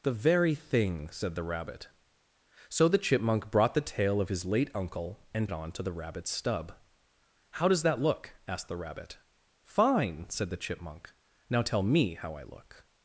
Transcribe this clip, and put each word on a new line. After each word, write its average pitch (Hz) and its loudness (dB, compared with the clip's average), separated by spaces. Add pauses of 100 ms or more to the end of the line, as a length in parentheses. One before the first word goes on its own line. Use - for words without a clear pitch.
"The 139 0
very 156 4
thing!" 92 0
said 87 -4
the 85 -4
Rabbit. 82 -6 (800)
So - 4
the 180 4
Chipmunk 113 2
brought 110 4
the 147 0
tail 101 2
of 95 0
his 90 -4
late 110 0
uncle 90 -6
and 110 -2
it 95 -6
on 80 -6
to - -8
the 92 -2
Rabbit's 82 -8
stub. 87 -4 (760)
"How 175 2
does 175 4
that 147 2
look?" - 0 (160)
asked 92 -6
the 87 -6
Rabbit. 76 -12 (440)
"Fine!" 143 2
said 98 -4
the 85 -6
Chipmunk. 82 -10 (360)
"Now 120 2
tell 104 0
me 107 2
how 80 -10
I 71 -12
look!" - -18 (200)